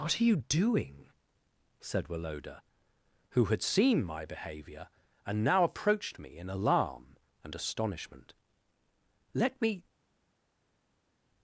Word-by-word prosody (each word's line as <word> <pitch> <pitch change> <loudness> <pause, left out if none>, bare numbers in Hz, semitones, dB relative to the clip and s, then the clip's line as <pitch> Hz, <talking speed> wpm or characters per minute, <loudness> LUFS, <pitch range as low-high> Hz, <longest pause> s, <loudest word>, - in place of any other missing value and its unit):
"What 155 +7 +1
are - - +3
you 230 -3 +6
doing?" 145 - 0 0.7
said - - -3
Woloda, 80 -3 -8 0.7
who 120 -3 +4
had 110 +2 0
seen 230 +3 +4
my 80 -4 -7
behaviour, 75 -2 -11 0.4
and 105 +2 -1
now 185 +9 +5
approached 210 +4 +1
me - - -15
in 90 +2 -11
alarm 65 -9 0 0.3
and - - -10
astonishment. 105 -6 -5 1.0
"Let 260 +3 0
me 220 -6 0
110 Hz, 110 wpm, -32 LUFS, -, 1.0 s, you